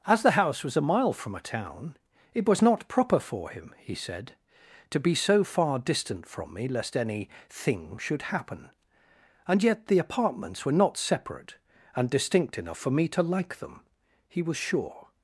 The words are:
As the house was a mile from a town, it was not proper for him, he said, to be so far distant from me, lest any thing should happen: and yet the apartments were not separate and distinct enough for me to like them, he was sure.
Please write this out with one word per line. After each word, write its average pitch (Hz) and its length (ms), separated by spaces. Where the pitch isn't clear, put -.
As 220 180
the 247 80
house 165 320
was 135 120
a 143 120
mile 196 260
from - 220
a 85 60
town, 110 540
it 214 140
was 202 120
not 226 280
proper 247 320
for 90 320
him, 80 260
he - 160
said, - 400
to 156 100
be 170 140
so 202 300
far 151 340
distant 123 480
from 78 280
me, 107 140
lest 127 300
any 107 320
thing 92 500
should - 340
happen: 95 380
and 190 160
yet 220 260
the 196 100
apartments 123 680
were 139 80
not 175 260
separate - 580
and 123 160
distinct 139 480
enough 82 180
for - 160
me 156 160
to 180 160
like 175 360
them, - 260
he - 140
was 160 160
sure. - 500